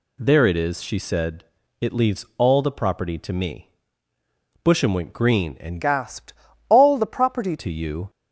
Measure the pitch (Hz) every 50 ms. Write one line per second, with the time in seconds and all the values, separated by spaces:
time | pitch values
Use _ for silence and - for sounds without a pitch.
0 | _ _ _ - 110 123 147 151 127 101 85 85 82 85 87 - - - 104 95
1 | - - - 85 82 82 80 85 _ _ _ _ _ _ _ _ 120 117 - 117
2 | 117 107 98 - - _ _ - 120 127 135 139 139 143 135 - - 95 90 -
3 | 92 85 82 78 - - 90 90 92 82 64 53 - _ _ _ _ _ _ _
4 | _ _ _ _ _ _ _ _ _ _ _ _ _ 165 170 170 - 110 95 90
5 | 85 - - - 117 120 120 104 87 78 65 - - 82 87 87 - 143 143 135
6 | 120 - - - _ - _ _ _ _ _ _ _ _ 214 247 277 285 285 247
7 | 214 214 - - 254 262 - 254 196 190 160 - - 95 80 80 80 78 76 82
8 | 95 98 _ _ _ _